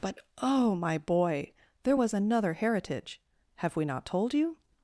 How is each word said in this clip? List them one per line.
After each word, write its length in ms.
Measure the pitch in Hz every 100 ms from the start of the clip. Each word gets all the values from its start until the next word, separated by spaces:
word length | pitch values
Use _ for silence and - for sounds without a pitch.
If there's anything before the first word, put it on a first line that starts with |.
But, 180 | 196 - _ -
oh, 340 | 262 269 240
my 220 | 180 170 160
boy, 560 | 156 175 175 147 - _ _ _
there 120 | 247
was 200 | 277 226
another 400 | 202 208 233 196
heritage! 680 | 165 220 214 - 131 - - _ _ _ -
Have 200 | 175 165
we 80 |
not 220 | 151 127 -
told 280 | 180 233
you? 240 | 294 320 320 _ _